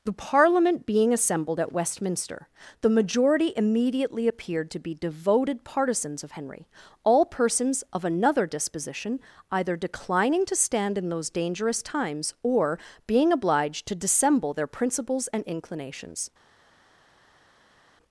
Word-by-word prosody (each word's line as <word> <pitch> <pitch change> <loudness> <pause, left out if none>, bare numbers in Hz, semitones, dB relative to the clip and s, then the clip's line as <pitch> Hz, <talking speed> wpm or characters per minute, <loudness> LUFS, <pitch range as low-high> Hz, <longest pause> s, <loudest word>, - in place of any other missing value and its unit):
The 215 - -4
parliament 335 - +4
being 220 +2 +4
assembled 170 -8 +1
at 165 - -2
Westminster, 175 +1 -4 0.3
the 225 - +4
majority 250 - +3
immediately 230 +2 0
appeared 165 -8 -3
to 180 - -8
be 165 -1 -9
devoted 200 - 0
partisans 230 - -2
of 150 +2 -14
Henry; 155 +2 -14 0.3
all 245 +9 +6
persons 250 -3 +1
of 185 0 -5
another 195 - +2
disposition 155 - -5 0.3
either 185 -1 -1
declining 185 - 0
to 380 - -3
stand 205 - +2
in 180 -3 -4
those 165 -2 -4
dangerous 190 +7 -2
times, 190 - -4
or 230 -11 +1 0.3
being 255 +10 +4
obliged 150 - 0
to 205 - -3
dissemble 215 - +3
their 150 0 -3
principles 250 - -2
and 215 -1 -3
inclinations. 155 - -8
210 Hz, 125 wpm, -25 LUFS, 165-255 Hz, 0.3 s, all